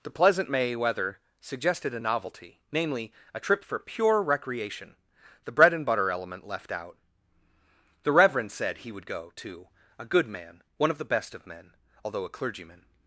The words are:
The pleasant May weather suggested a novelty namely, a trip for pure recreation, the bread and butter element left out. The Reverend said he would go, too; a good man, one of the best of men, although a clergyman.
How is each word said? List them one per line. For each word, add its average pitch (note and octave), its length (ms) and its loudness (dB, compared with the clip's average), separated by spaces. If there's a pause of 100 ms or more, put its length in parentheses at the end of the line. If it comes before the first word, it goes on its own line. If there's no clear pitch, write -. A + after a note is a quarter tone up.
The C3+ 80 -12
pleasant F3+ 380 4
May B2+ 260 0
weather G#2+ 440 -2 (220)
suggested C#3 520 -4
a A#2+ 60 -6
novelty A2 640 -6 (100)
namely, C#3+ 400 -4 (220)
a A2+ 60 -8
trip - 240 -2
for A#2+ 160 -6
pure A3 420 2
recreation, B2 720 -4 (500)
the C3 60 -8
bread D#3+ 220 10
and D#3+ 120 -4
butter G2+ 260 2
element F2+ 340 -8
left G2 260 -10
out. F2 260 -10 (1040)
The D3 80 2
Reverend C#3+ 400 6
said F#2+ 280 -4
he A#2 120 -12
would G2 140 -12
go, F2 300 -8
too; F2+ 320 -14 (300)
a A#2 80 -12
good D3+ 220 2
man, F2 340 -12 (160)
one D#3 140 2
of D3 60 -6
the D3 80 -8
best A2+ 280 -2
of - 140 -16
men, F2 280 -18 (280)
although G2+ 220 -4
a E2+ 40 -10
clergyman. F2+ 560 -10 (220)